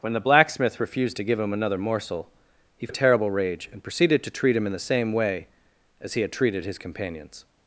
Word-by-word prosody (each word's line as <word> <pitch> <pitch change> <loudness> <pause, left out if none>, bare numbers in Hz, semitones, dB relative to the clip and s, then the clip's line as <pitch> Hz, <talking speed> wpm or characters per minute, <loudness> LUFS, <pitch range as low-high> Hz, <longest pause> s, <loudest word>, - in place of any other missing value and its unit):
When 110 +1 -4
the 115 - -1
blacksmith 140 -2 +5
refused 130 -3 -2
to 105 - -4
give 115 +1 0
him 105 -1 -2
another 105 -1 -1
morsel, 105 -4 -4 0.5
he - - -9
a - - -14
terrible 120 -6 +4
rage, 95 -3 -3
and - - -17
proceeded 165 -4 +3
to - - -8
treat 130 -3 +2
him 110 -2 0
in 100 - -3
the 95 - -6
same 115 +3 -1
way 105 -6 -1 0.5
as - - -9
he - - 0
had - - -3
treated 100 -9 0
his 100 -1 -8
companions. 85 -4 -10
110 Hz, 220 wpm, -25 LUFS, 100-125 Hz, 0.5 s, blacksmith